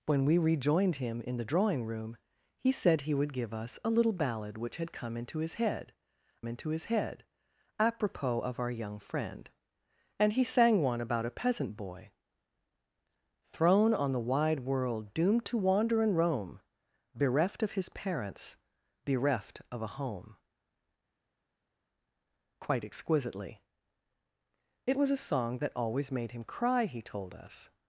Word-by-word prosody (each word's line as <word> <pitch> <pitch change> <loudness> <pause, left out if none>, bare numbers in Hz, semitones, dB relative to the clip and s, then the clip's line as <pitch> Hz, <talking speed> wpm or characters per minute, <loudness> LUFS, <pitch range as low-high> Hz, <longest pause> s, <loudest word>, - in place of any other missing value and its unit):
When 140 -3 +3
we 160 +4 +6
rejoined 165 +2 +3
him 120 -3 -4
in 125 +2 -4
the 120 - -3
drawing 170 - +2
room 110 +1 -6 0.4
he 260 - +3
said 170 - +4
he 150 +2 -1
would 145 +1 0
give 120 -4 -4
us 110 +2 -6
a - - +1
little 225 0 +4
ballad 115 - -3
which 120 +5 -5
had 170 0 -4
come 115 -2 -7
into 120 +7 -5
his 160 +1 -2
head 230 -2 -2 0.5
into 120 +7 -5
his 160 +1 -2
head 225 -2 -2 0.6
"apropos 205 - +1
of 125 -1 -4
our 120 0 -1
young 105 -3 -6
friend," - - -6 0.7
and 210 0 +4
he 255 - +4
sang 235 -6 +6
one 120 -3 +1
about 115 0 -1
a 120 - -5
peasant 245 - 0
boy, 95 -3 -10 1.4
"Thrown 200 +7 +5
on 140 -7 0
the 120 -2 -2
wide 150 +3 +2
world, 125 -5 -2
doomed 205 +8 +3
to 240 - -1
wander 220 +3 +3
and 215 -4 +3
roam, 160 - 0 0.5
Bereft 145 - +1
of 215 - +1
his 190 -2 -2
parents, 150 - -6 0.5
bereft 135 -4 0
of 120 -2 -6
a 110 +2 -6
home." 110 -6 -7 2.2
quite - - -1
exquisitely. 120 - -2 1.3
It 265 +1 +2
was 280 0 +3
a 275 0 +1
song 120 0 0
that 145 +2 -3
always 125 +4 -2
made 120 -3 -3
him 120 -1 -9
cry, 245 - +1
he 120 - -6
told 100 -4 -9
us. - - -12
140 Hz, 155 wpm, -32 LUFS, 120-190 Hz, 2.2 s, we